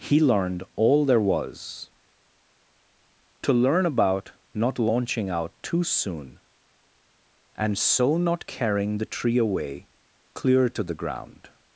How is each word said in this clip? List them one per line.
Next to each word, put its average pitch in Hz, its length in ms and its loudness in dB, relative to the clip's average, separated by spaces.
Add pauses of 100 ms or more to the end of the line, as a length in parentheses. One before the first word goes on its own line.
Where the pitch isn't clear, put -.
He 147 180 2
learned 95 440 2 (120)
all 135 300 4
there 123 160 4
was 78 680 -4 (1500)
To 139 100 2
learn 135 320 4
about 101 460 0 (200)
not 120 280 -2
launching 113 500 0
out 85 320 -4
too 175 220 -2
soon 76 560 -4 (1160)
And 104 220 -2
so 139 400 2
not 170 300 -2
carrying 104 500 -2
the 107 80 -2
tree 120 320 -2
away 85 500 -2 (460)
Clear 131 360 2
to 117 140 -4
the 85 120 -4
ground. 60 540 -8 (260)